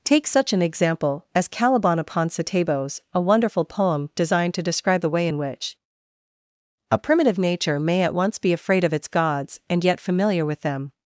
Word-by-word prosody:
Take 295 Hz, +1 st, +3 dB
such 270 Hz, -1 st, +3 dB
an 190 Hz, -, +2 dB
example 165 Hz, -2 st, -1 dB
as 180 Hz, 0 st, +2 dB
"Caliban 220 Hz, -8 st, +2 dB
upon 165 Hz, +1 st, -2 dB
Setebos," 165 Hz, -5 st, -2 dB
a 180 Hz, -, +1 dB
wonderful 205 Hz, -2 st, +2 dB
poem 160 Hz, -6 st, -1 dB
designed 175 Hz, 0 st, +1 dB
to 180 Hz, -, -4 dB
describe 175 Hz, +1 st, 0 dB
the 165 Hz, -, 0 dB
way 170 Hz, +1 st, 0 dB
in 155 Hz, -3 st, -2 dB
which 140 Hz, -3 st, -6 dB, 1.1 s
a -, -, +3 dB
primitive 295 Hz, -, +2 dB
nature 175 Hz, -5 st, 0 dB
may 170 Hz, +4 st, +1 dB
at 170 Hz, -, 0 dB
once 185 Hz, +4 st, -1 dB
be 185 Hz, -3 st, +1 dB
afraid 185 Hz, +2 st, +1 dB
of 170 Hz, -2 st, +2 dB
its 150 Hz, -1 st, -2 dB
gods 155 Hz, -5 st, -1 dB
and 175 Hz, 0 st, 0 dB
yet 180 Hz, -1 st, +2 dB
familiar 185 Hz, -2 st, 0 dB
with 150 Hz, 0 st, -5 dB
them. 140 Hz, -2 st, -5 dB
175 Hz, 185 wpm, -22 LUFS, 160-185 Hz, 1.1 s, Take